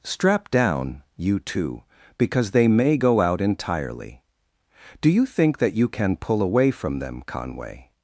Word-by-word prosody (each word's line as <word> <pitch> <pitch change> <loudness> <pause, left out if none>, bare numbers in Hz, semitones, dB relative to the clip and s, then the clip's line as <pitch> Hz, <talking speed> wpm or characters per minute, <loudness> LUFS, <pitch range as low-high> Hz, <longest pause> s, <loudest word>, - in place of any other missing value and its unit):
Strap 200 +2 0
down, 75 - 0
you 100 +3 -1
two, 70 -13 -6 0.3
because 120 -6 0
they 115 +1 +5
may 125 +7 +4
go 125 -5 +3
out 90 +1 +1
entirely!" 70 -11 -4 0.8
"Do 155 - +5
you 235 +10 +3
think 160 - +1
that - - 0
you 120 +2 +2
can 100 -5 -2
pull 110 -2 -2
away 125 +8 +3
from 70 - -6
them, 65 -2 -9
Conway?" 65 +1 -11
100 Hz, 155 wpm, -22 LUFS, -, 0.8 s, they